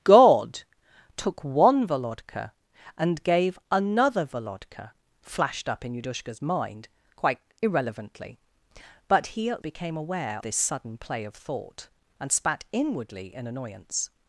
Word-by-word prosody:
"God 230 +6 +10 0.5
took 195 -6 -4
one 235 - +6
Volodka 120 - -6 0.5
and 165 -1 -1
gave 180 +1 +2
another 205 - +3
Volodka," 115 -8 -11 0.3
flashed - - -3
up - - -5
in 120 - -7
Yudushka's 120 -1 -8
mind 130 -9 -4 0.3
quite - - 0 0.2
irrelevantly; 120 - -3 0.7
but - - +4
he 225 +1 -4
at 235 - -6
became 160 +1 -8
aware 155 - -5
this 110 +1 -5
sudden 115 -3 0
play 115 -2 -7
of 105 - -13
thought - - -10 0.3
and - - -6
spat - - +2
inwardly 115 - -4
in 130 -2 -10
annoyance. 105 - -5
140 Hz, 125 wpm, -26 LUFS, 115-185 Hz, 0.7 s, God